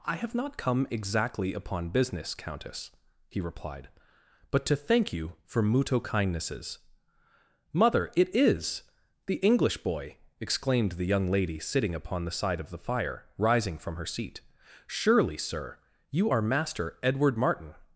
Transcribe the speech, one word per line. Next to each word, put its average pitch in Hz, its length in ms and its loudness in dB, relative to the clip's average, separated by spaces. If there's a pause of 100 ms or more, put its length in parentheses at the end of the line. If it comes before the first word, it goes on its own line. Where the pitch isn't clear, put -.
"I 165 100 -4
have 220 180 -6
not 269 240 -4
come 127 320 0
exactly 107 640 -2
upon 85 380 -4
business, 101 420 0
countess," - 560 -10 (400)
he - 100 -4
replied, 73 500 -8 (600)
"but 135 140 2
to 147 120 2
thank 233 360 2
you 85 320 -6
for - 180 0
muto 123 400 2
kindnesses." 87 760 -2 (960)
"Mother, 180 420 4
it 185 180 4
is 151 500 2 (420)
the 196 100 0
English 202 420 4
boy!" 73 380 -4 (240)
exclaimed 113 520 0
the 87 140 -2
young 98 200 2
lady 90 340 0
sitting 110 340 -2
upon 87 300 -4
the 82 80 -4
side 90 300 -2
of 76 80 -12
the 87 80 -10
fire, 95 480 -4 (100)
rising 107 420 2
from 82 180 -8
her 82 100 -6
seat. - 340 -8 (460)
"Surely, 165 500 2
sir, 71 420 -8 (320)
you 190 200 0
are 120 160 2
Master 117 580 -2
Edward 135 340 2
Martin?" 110 380 0 (220)